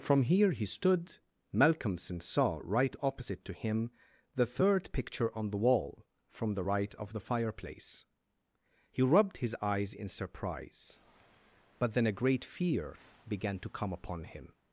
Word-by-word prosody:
From 140 -2 +5
here 195 - +6
he 115 - -1
stood, 180 - +1 0.3
Malcolmson 100 - +3
saw - - +2
right 125 +8 +2
opposite 135 -2 -3
to - - -6
him 115 -1 -2 0.4
the 125 -3 +3
third 190 - +2
picture 120 -3 -2
on 105 -2 -3
the 100 - -2
wall 115 - +2 0.2
from 110 -2 -3
the 95 - -2
right 100 +2 -1
of 105 -1 -9
the 110 - -5
fireplace. 115 0 -4 0.9
He 130 - -1
rubbed 190 +10 +6
his 115 -3 -2
eyes 100 0 0
in 105 - -8
surprise, - - -6 0.8
but 120 -3 0
then 120 -2 +4
a 110 - +2
great 130 +5 +2
fear 180 -3 -2 0.3
began 100 -2 -3
to - - -8
come 105 -2 -5
upon 85 -1 -7
him. - - -15
115 Hz, 155 wpm, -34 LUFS, 100-135 Hz, 0.9 s, here